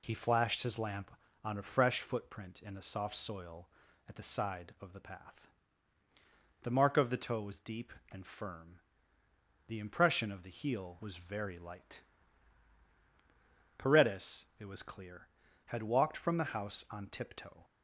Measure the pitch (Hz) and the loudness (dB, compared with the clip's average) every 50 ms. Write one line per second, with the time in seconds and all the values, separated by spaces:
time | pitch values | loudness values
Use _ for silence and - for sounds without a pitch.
0 | - - 113 - - 117 117 117 117 117 - - - 123 98 113 110 104 101 101 | -2 -4 -4 0 4 4 6 6 6 4 2 -2 -2 -2 -2 -2 -4 -4 -4 -6
1 | 98 - - _ _ _ _ _ - 107 107 101 98 - - - 127 127 123 - | -8 -10 -16 _ _ _ _ _ -6 -4 -4 -4 -6 0 4 6 6 6 4 0
2 | - - 131 117 - - - - 98 90 90 - - 101 98 98 95 - - 107 | -4 -2 -4 -4 -4 -6 -12 -12 -12 -12 -12 -12 -10 -10 -10 -8 -8 -4 -2 -2
3 | 104 104 - - - - 107 95 87 85 82 85 87 _ _ - - _ _ _ | -2 -2 -2 -4 -4 -4 -6 -8 -8 -10 -12 -14 -16 _ _ -20 -20 _ _ _
4 | _ - - - 101 - - - 107 101 95 87 87 82 - _ 104 92 90 98 | _ -16 -12 -10 -8 -4 0 0 0 0 -2 -6 -8 -14 -14 _ -16 -14 -14 -14
5 | - - 95 - - - - - - - _ _ _ _ _ _ _ _ _ _ | -12 -12 -14 -14 -14 -20 -20 -20 -20 -20 _ _ _ _ _ _ _ _ _ _
6 | _ _ _ - _ _ _ _ _ _ _ _ - 120 120 135 139 139 - 151 | _ _ _ -20 _ _ _ _ _ _ _ _ -4 2 6 8 8 8 8 6
7 | 135 117 123 107 - - 120 110 104 101 98 - _ - 113 113 120 - - - | 6 6 2 -2 0 0 0 0 0 -4 -8 -10 _ -6 -6 -6 -6 -10 -14 -20
8 | _ - - 95 92 - - - 107 98 87 82 82 85 90 90 _ _ _ _ | _ -14 -12 -12 -12 -12 -10 -8 -6 -6 -6 -10 -14 -18 -20 -20 _ _ _ _
9 | _ _ _ _ _ _ _ _ _ _ _ _ _ - 113 107 104 104 - - | _ _ _ _ _ _ _ _ _ _ _ _ _ -8 -6 -4 -4 -4 4 6
10 | 175 165 - - 117 104 98 95 87 95 - - - 143 123 101 92 90 87 - | 6 6 6 2 0 -2 -4 -6 -10 -14 -12 -4 -2 0 0 0 -2 -8 -10 -8
11 | 113 104 92 - - - 104 104 107 98 87 85 85 85 87 90 - _ - - | -8 -8 -8 -8 -8 -6 -4 -2 -2 -4 -6 -8 -10 -10 -10 -12 -12 _ -16 -16
12 | - _ _ _ _ _ _ _ _ - _ _ _ _ - _ - _ _ _ | -16 _ _ _ _ _ _ _ _ -20 _ _ _ _ -20 _ -20 _ _ _
13 | _ _ _ _ _ _ _ _ _ _ _ _ _ _ _ - - 131 143 156 | _ _ _ _ _ _ _ _ _ _ _ _ _ _ _ -2 4 8 8 10
14 | 139 113 98 92 - - - - - _ _ _ 107 98 98 92 - - - - | 8 8 4 -2 -6 -6 -6 -8 -10 _ _ _ -14 -12 -10 -10 -10 -12 -12 -12
15 | 95 90 90 87 - _ _ _ _ _ _ _ _ - - 113 110 107 117 127 | -14 -14 -14 -16 -18 _ _ _ _ _ _ _ _ -6 -4 -4 0 4 6 6
16 | 139 160 - - - 170 170 170 156 - - 110 101 101 - - - - - 104 | 6 4 2 -2 0 0 2 2 0 0 -2 -4 -4 -4 -6 -8 -8 -8 -8 -8
17 | 101 101 - - 120 - - - - - - - - _ _ _ | -8 -8 -6 -6 -6 -8 -8 -14 -14 -14 -16 -18 -20 _ _ _